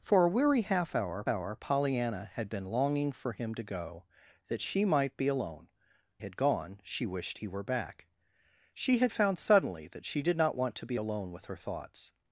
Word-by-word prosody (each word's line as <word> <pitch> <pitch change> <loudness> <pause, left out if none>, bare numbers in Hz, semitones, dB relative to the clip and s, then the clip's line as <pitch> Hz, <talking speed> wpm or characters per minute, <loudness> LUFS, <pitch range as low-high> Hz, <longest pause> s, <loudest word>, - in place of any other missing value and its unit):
For 190 -4 +6
a - - +5
weary 260 +4 +4
half 185 -5 0
hour 100 0 -1
hour 105 -1 -1
Pollyanna 120 -7 -1
had 115 -3 -4
been 100 -2 -5
longing 140 +7 +1
for 125 -3 -6
him 115 0 -5
to 115 - -6
go, 85 -4 -8 0.4
that - - -2
she 195 +2 +2
might 140 -8 +2
be 135 - 0
alone; 105 - -3 0.5
had - - -11
gone 95 +3 0
she 100 +6 -3
wished 90 -4 -4
he 105 - -6
were 100 +1 -7
back. 125 -3 -4 0.7
She 250 -2 +3
had 250 -1 +4
found 200 -4 +2
suddenly 95 - +5
that - - -14
she 145 - -1
did 175 +1 +2
not 160 -1 +3
want 130 -1 -2
to - - -6
be 125 - -4
alone 105 -5 -3
with 85 - -13
her - - -9
thoughts. - - -4
125 Hz, 200 wpm, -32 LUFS, 100-160 Hz, 0.7 s, For